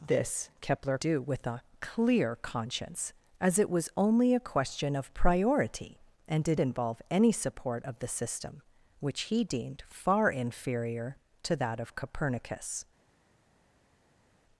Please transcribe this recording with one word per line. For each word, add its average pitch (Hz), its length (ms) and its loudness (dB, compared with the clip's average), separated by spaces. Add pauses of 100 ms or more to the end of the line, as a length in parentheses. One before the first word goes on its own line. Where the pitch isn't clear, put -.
This - 440 0 (120)
Kepler 135 380 -2
do 156 240 0
with 131 240 -4
a 120 160 -6 (180)
clear 220 560 2
conscience, - 760 -6 (280)
as 185 180 4
it - 120 2
was 170 260 0
only 233 380 4
a 240 60 2
question 143 540 -2
of 139 200 -6
priority 180 840 4 (300)
and 156 160 0
did 165 160 2
involve 120 420 0 (100)
any 214 200 6
support 123 520 -4
of 127 160 -10
the 123 80 -6
system, - 540 -8 (380)
which 143 240 -4
he 226 200 0
deemed 131 440 -6
far 202 440 2
inferior 120 880 -4 (260)
to 170 120 0
that 117 240 -2
of 117 140 -10
Copernicus. - 920 -6 (1700)